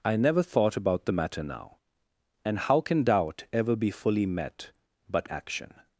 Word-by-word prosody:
I 110 0 +2
never 150 +10 +5
thought 110 -11 +2
about 90 -2 0
the - - +1
matter 80 -3 -2
now., 70 -3 -11 0.7
And 105 -1 -2
how 150 - +4
can 160 -3 +1
doubt 90 -9 +2
ever 115 0 +2
be 110 -1 0
fully 105 +1 0
met 90 -7 -5 0.4
but - - -2
action? - - -7
105 Hz, 170 wpm, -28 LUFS, 90-115 Hz, 0.7 s, never